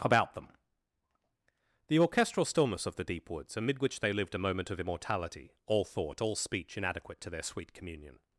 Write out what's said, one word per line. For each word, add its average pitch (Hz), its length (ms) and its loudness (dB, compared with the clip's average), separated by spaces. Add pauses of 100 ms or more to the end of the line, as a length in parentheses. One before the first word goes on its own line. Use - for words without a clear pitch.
About 117 320 6
them - 160 -12 (1400)
the 156 120 4
orchestral 196 460 4
stillness 120 400 2
of 92 100 -4
the 92 80 -4
deep 87 260 -6
woods, 78 280 -8
amid 127 220 0
which 131 200 -2
they 104 140 0
lived 101 200 -2
a 101 60 -2
moment 92 320 0
of 90 80 -4
immortality, 85 760 -4 (100)
all 104 180 4
thought, 80 380 -4
all 110 140 0
speech - 420 -6
inadequate 90 440 -6
to 87 100 -10
their 80 100 -6
sweet - 320 -10
communion. 76 460 -14 (180)